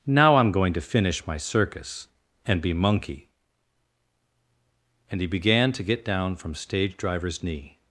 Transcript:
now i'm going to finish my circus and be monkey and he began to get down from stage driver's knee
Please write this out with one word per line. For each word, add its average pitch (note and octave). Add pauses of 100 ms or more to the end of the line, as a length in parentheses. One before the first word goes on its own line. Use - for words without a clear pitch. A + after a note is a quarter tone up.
now C#3+
i'm A2+
going F#2
to E2
finish F#2+
my D#2+
circus - (380)
and F2+
be E2+
monkey F2+ (1800)
and G2
he F2+
began G#2+
to G2+
get A2
down F#2
from D#2+
stage G2
driver's F2+
knee D2+ (120)